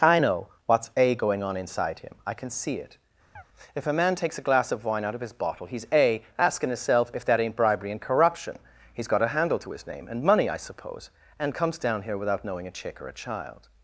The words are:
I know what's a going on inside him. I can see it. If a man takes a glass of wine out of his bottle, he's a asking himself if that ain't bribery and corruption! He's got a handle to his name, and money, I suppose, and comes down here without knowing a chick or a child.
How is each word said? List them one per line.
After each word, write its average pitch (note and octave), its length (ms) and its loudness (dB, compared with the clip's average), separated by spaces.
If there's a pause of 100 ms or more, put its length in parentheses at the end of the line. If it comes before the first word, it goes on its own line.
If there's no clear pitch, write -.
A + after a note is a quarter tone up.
I E3+ 140 8
know G#2 320 2 (180)
what's A2+ 300 4
a B2+ 200 6
going G2+ 280 0
on F#2+ 140 -2
inside F2 420 -4
him. - 140 -16 (120)
I G#2+ 80 -4
can B2+ 160 -8
see - 260 -6
it. - 220 -10 (760)
If - 120 -6
a D3+ 80 0
man F3+ 200 2
takes F3 240 -4
a C#3+ 40 -10
glass C3 300 2
of A2+ 120 -4
wine G#2+ 200 -2
out G#2+ 100 -2
of A#2+ 80 -8
his A2+ 100 -8
bottle, F2 340 -6
he's G#2+ 240 -8
a B2 300 4 (180)
asking E3+ 300 0
himself A#2+ 460 2
if A#2+ 100 -8
that A2+ 160 4
ain't A2+ 160 -2
bribery G#2 360 2
and G#2+ 80 -8
corruption! - 580 2 (340)
He's A#2 160 -8
got G#2 140 2
a A#2 60 2
handle D3 320 0
to F#2+ 120 -12
his - 160 -12
name, D2 220 -12
and A#2 140 -6
money, F3 260 4
I D2+ 80 -4
suppose, - 540 -12 (280)
and D3 160 -2
comes E3 240 -2
down A2 240 -2
here G#2 160 -6
without G2+ 260 -2
knowing F#2 240 -6
a F2+ 40 -10
chick - 300 -12
or C2 80 -10
a C2+ 40 -14
child. F2 560 -10 (140)